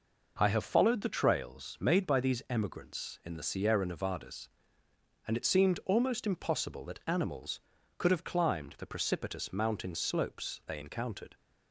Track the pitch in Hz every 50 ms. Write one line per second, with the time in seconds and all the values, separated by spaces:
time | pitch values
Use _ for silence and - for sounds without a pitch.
0 | _ _ _ _ _ _ _ - 104 101 101 110 - - - 165 185 226 247 214
1 | 196 226 - - - 123 90 71 64 62 64 - - - - - 98 117 160 202
2 | 185 - 139 131 123 131 127 120 - - 127 117 104 87 - 82 67 - - -
3 | - - - - _ 87 82 80 78 - - 95 98 110 110 101 95 90 85 80
4 | 92 95 92 85 - 65 - - - - _ _ _ _ _ _ _ _ _ _
5 | _ _ _ _ _ - 113 117 - - - 185 190 190 180 - - - 190 233
6 | 247 262 247 - - 208 185 - - - 151 - - - 73 69 67 80 - -
7 | _ - 170 180 147 92 73 65 67 - - - _ _ _ _ _ _ _ _
8 | - 170 185 - - - - 175 175 147 98 78 73 69 - - - - - 110
9 | - - - - - - - 80 - - - 98 110 113 110 92 - 92 85 -
10 | - - - 170 123 - _ - - - - - _ - 80 76 71 73 - 117
11 | 120 120 101 - - - - _ _ _ _ _ _ _